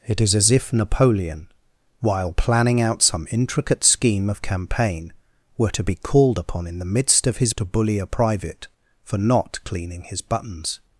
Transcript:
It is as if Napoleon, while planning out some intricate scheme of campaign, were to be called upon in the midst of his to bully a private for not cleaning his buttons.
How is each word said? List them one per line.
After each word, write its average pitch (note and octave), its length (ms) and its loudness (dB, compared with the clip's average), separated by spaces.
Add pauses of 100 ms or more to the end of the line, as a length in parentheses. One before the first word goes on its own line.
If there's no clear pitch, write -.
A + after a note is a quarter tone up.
It A2 120 -2
is G#2 140 2
as G#2 160 4
if B2 240 2
Napoleon, G2+ 720 2 (520)
while F#2+ 340 -2
planning A#2+ 480 2
out A2+ 200 0
some - 300 0
intricate - 520 0
scheme G2+ 460 2
of G#2 120 -4
campaign, F#2 720 -4 (440)
were A2 140 2
to - 120 -4
be F#2 120 0
called C3+ 440 4
upon F2 260 -6
in E2+ 140 -8
the F2+ 60 -6
midst A2+ 420 0
of A#2 100 -2
his A#2 180 0
to G#2+ 120 -4
bully G#2+ 340 0
a F#2 60 -4
private G#2+ 600 -2 (360)
for - 140 -6
not A2 480 0
cleaning F2 380 -8
his - 180 -10
buttons. F#2 600 -8 (180)